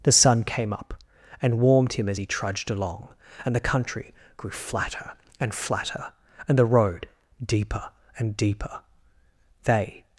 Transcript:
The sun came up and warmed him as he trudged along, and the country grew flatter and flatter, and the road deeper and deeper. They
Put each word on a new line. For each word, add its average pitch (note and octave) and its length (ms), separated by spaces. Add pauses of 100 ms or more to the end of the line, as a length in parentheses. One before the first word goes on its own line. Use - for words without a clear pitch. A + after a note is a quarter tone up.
The C#3+ 80
sun A#2 320
came A2 300
up - 220 (480)
and A#2+ 180
warmed C3 340
him G#2+ 140
as G2+ 120
he G2 80
trudged - 440
along, G2 400 (360)
and A#2+ 100
the - 140
country - 440 (240)
grew G2 140
flatter - 640 (260)
and A#2 160
flatter, - 560 (380)
and C3+ 100
the B2 60
road A2 420 (380)
deeper G#2+ 460 (280)
and A2 160
deeper. - 460 (840)
They A2 420 (140)